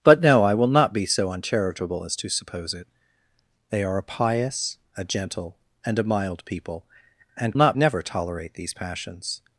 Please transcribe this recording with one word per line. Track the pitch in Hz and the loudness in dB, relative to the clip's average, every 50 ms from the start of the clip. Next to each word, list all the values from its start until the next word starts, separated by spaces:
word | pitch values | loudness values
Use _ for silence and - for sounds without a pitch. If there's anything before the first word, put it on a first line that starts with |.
| _ | _
But | 160 156 - | 10 8 10
no | 165 151 135 117 101 | 8 6 6 6 6
I | 101 104 | 4 4
will | 110 120 | 2 2
not | 127 135 151 147 104 101 | 4 4 4 4 4 0
be | 107 98 | -4 -2
so | - - - 98 92 | 0 0 0 0 -2
uncharitable | 92 92 - - - 110 98 92 85 - 92 85 90 87 87 | -4 -8 -6 -2 -2 0 0 -2 -4 -4 -6 -4 -4 -6 -6
as | 82 - | -6 -8
to | - - 101 | -8 -6 -6
suppose | - - - - - 87 85 85 - | -6 -6 -6 -8 -10 -10 -8 -8 -10
it. | 87 87 _ _ _ _ _ _ _ _ _ _ _ _ _ _ _ _ _ | -12 -12 _ _ _ _ _ _ _ _ _ _ _ _ _ _ _ _ _
They | - 104 98 | -2 -2 0
are | 95 95 | 0 -2
a | 98 - | -4 -4
pious, | - - - 120 113 117 117 123 131 - - - - - _ _ _ _ | -6 -4 0 0 0 2 0 -2 -4 -4 -6 -8 -8 -8 _ _ _ _
a | - 92 | -10 -8
gentle, | - - 101 95 92 - - 90 82 - _ _ _ _ _ - | -4 -4 -4 -4 -6 -8 -10 -10 -10 -14 _ _ _ _ _ -6
and | 117 110 113 | -2 -2 0
a | 107 | 0
mild | 110 107 101 98 95 87 - - | 0 0 0 0 -4 -6 -8 -8
people, | - 95 85 _ - 85 82 _ _ _ - _ _ _ _ _ _ _ | -10 -10 -8 _ -10 -10 -10 _ _ _ -20 _ _ _ _ _ _ _
and | - 123 113 | -4 -4 -2
not | 104 135 151 139 - | 2 4 4 4 4
never | 131 151 151 123 87 | 4 2 2 2 -2
tolerate | - - - 95 87 87 87 85 82 82 _ | -6 -4 -6 -4 -4 -4 -6 -8 -10 -12 _
these | - 90 - | -12 -12 -12
passions. | - - 92 90 87 - - - 90 92 - - - - _ _ _ | -10 -8 -8 -8 -6 -8 -10 -12 -14 -12 -10 -12 -12 -12 _ _ _